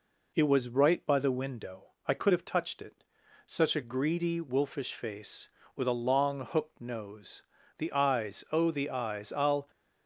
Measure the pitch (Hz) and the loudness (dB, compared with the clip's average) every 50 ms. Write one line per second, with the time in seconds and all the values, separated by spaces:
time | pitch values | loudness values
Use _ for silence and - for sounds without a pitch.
0 | _ _ _ _ _ _ _ 160 151 147 139 139 123 123 120 131 143 156 175 - | _ _ _ _ _ _ _ 2 4 6 6 4 4 2 4 4 6 6 4 2
1 | _ - 143 139 131 135 127 127 131 139 131 113 107 95 92 95 - - _ _ | _ 2 2 2 2 0 0 0 -4 -6 -6 -8 -10 -10 -12 -14 -18 -20 _ _
2 | _ - 143 - - 208 185 180 - - - 175 165 - - - - - _ _ | _ -2 -2 2 4 2 2 2 0 -2 -2 -2 -2 -2 -10 -10 -12 -16 _ _
3 | _ _ _ _ _ _ - - _ - - - 165 156 - 156 123 117 120 127 | _ _ _ _ _ _ -20 -20 _ -8 0 2 2 2 2 -2 -4 -2 -2 0
4 | 143 156 170 170 170 170 170 170 165 135 123 135 143 139 - 147 127 - - - | 0 2 0 0 0 0 -2 -2 -4 0 2 0 0 0 -2 -6 -6 -6 -6 -6
5 | - 113 104 104 107 - - - - - _ _ - - _ - 127 123 123 120 | -6 -6 -6 -8 -8 -8 -8 -8 -8 -12 _ _ -20 -16 _ -2 0 0 0 0
6 | 117 123 131 139 143 143 143 139 131 - - 160 151 _ _ _ 123 123 120 113 | 2 2 2 4 2 2 -2 -4 -8 -2 -2 -2 -2 _ _ _ -8 -8 -6 -6
7 | 104 101 107 104 101 - - - _ _ _ _ _ _ _ - 156 170 - 139 | -8 -10 -14 -14 -14 -14 -14 -14 _ _ _ _ _ _ _ -8 -6 -2 0 2
8 | 143 139 131 120 110 104 98 - - - - 160 170 165 151 143 139 135 135 127 | 2 2 2 0 -2 -2 -6 -8 -6 -2 0 2 2 2 0 -2 -4 -4 -4 -4
9 | 120 110 104 104 107 - - 147 143 147 143 143 143 - _ _ _ _ _ _ | -4 -4 -4 -4 -6 -4 -2 0 2 2 2 0 -2 -8 _ _ _ _ _ _
10 | _ | _